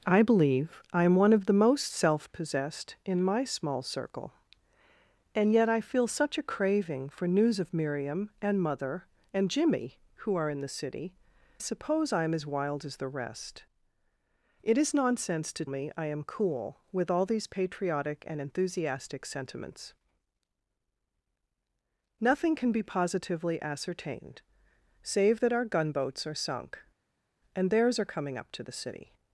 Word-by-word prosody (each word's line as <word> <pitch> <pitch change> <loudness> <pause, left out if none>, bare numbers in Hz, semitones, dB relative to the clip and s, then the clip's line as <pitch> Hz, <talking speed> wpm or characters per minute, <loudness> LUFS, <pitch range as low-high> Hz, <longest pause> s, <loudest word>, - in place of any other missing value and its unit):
I 190 +5 +8
believe 155 - +4
I 175 -1 +4
am 175 +1 +7
one 200 +3 +8
of 215 -3 +6
the 210 - +4
most 230 +8 +5
self 155 -3 +2
possessed 150 -3 -5
in 185 -2 0
my 195 +7 +2
small 145 - -3
circle; - - -7 1.0
and 215 0 +4
yet 225 0 +6
I 225 0 +4
feel 240 +3 +1
such 295 +6 0
a - - -3
craving 195 - -1
for 180 +5 -5
news 205 +4 +4
of 180 -2 -4
Miriam, 150 +5 -2
and 205 -2 +1
mother, 145 +2 -3 0.3
and 195 -2 +1
Jimmy, 310 +2 +1 0.2
who 205 -3 -2
are 155 -3 0
in 145 -1 -5
the 140 - -5
city, 150 +6 -7 0.5
suppose 310 -4 -1
I 165 -4 +2
am 160 - 0
as 155 -2 -3
wild 145 0 -3
as 145 -1 -9
the 135 - -6
rest. 130 -3 -9 1.0
It 225 +5 +4
is 300 0 +3
nonsense 235 - +1
to 160 - -6
me 135 +2 -6
I 165 -1 -4
am 150 0 -5
cool, 195 +1 -3
with 180 -2 -1
all 180 0 +3
these 220 +1 -1
patriotic 160 -6 -3
and 155 -2 -7
enthusiastic 155 -2 -3
sentiments. - - -10 2.3
Nothing 285 +7 +3
can 250 -3 +1
be 225 -1 0
positively 175 -3 -2
ascertained, 150 +4 -7 0.6
save 210 +3 +4
that 240 0 +3
our 240 +1 +1
gunboats 150 - -1
are 155 - -6
sunk, - - -5 0.7
and 185 0 +1
theirs 235 +2 +5
are 215 - +1
coming 145 -7 -6
up 110 - -10
to - - -9
the - - -14
city. - - -10
180 Hz, 155 wpm, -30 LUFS, 150-220 Hz, 2.3 s, I